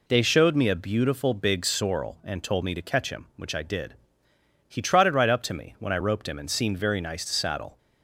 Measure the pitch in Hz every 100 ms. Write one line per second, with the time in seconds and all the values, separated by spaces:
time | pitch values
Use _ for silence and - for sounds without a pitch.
0 | _ 120 113 160 165 147 117 87 95 110
1 | 127 131 135 104 101 95 - - 101 87
2 | 57 - - 95 - 95 92 87 - 135
3 | - - - - 85 80 80 98 67 -
4 | _ _ _ _ _ _ _ - 101 185
5 | 190 139 117 120 - 87 - - 101 90
6 | 101 107 - 73 73 - 113 92 104 101
7 | 85 82 - - 85 73 - - _ _